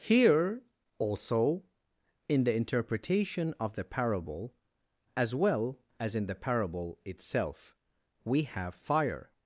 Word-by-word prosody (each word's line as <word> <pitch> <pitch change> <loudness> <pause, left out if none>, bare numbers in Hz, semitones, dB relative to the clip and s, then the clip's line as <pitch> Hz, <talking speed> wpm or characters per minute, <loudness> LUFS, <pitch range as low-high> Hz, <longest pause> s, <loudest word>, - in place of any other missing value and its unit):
Here, 225 - +6 0.3
also, 115 - +1 0.7
in 145 -4 +4
the 120 -2 +3
interpretation 160 - 0
of 110 -1 -3
the 95 - -4
parable 95 -7 -3 0.6
as 125 -1 +1
well 130 - +2 0.2
as 115 -2 -2
in 110 -2 0
the 95 - -4
parable 90 -6 -2
itself - - -4 0.5
we 135 +7 +3
have 95 -10 -6
fire. 145 +4 0
120 Hz, 115 wpm, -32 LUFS, 105-155 Hz, 0.7 s, Here